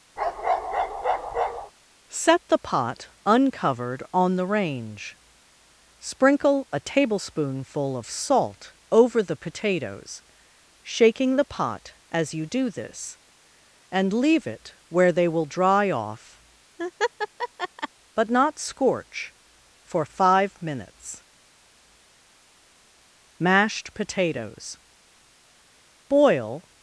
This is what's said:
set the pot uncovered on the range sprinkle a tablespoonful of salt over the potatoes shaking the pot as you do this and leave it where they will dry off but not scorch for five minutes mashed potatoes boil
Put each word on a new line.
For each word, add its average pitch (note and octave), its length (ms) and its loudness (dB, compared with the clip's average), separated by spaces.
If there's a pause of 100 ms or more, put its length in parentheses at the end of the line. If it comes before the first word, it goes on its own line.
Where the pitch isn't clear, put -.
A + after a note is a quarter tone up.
(2000)
set - 400 2
the E4 100 2
pot C3 500 -4 (160)
uncovered C#3+ 800 0 (100)
on F#3 240 2
the F#3 80 -2
range C#3 720 -6 (840)
sprinkle C#4 720 2
a D3 80 -2
tablespoonful C#3+ 1160 -2
of A#2 80 -10
salt - 680 -2 (160)
over A#3 320 4
the E3 120 -4
potatoes D#3 840 -6 (600)
shaking C4 540 4
the C#4+ 120 0
pot - 460 -6 (160)
as E3 240 -2
you D#3+ 100 -4
do B3 240 -2
this - 480 -12 (760)
and F#3+ 220 0
leave C#4 340 2
it - 280 -12 (140)
where F3+ 220 4
they F3 160 2
will D#3+ 200 0
dry F#3+ 420 2
off A2 540 -6 (1700)
but A3 160 0
not C4 280 2
scorch - 760 -4 (480)
for D#3 240 -2
five F#3+ 560 2
minutes - 640 -10 (2250)
mashed F#3+ 540 2
potatoes - 840 -6 (1300)
boil E3+ 640 2 (120)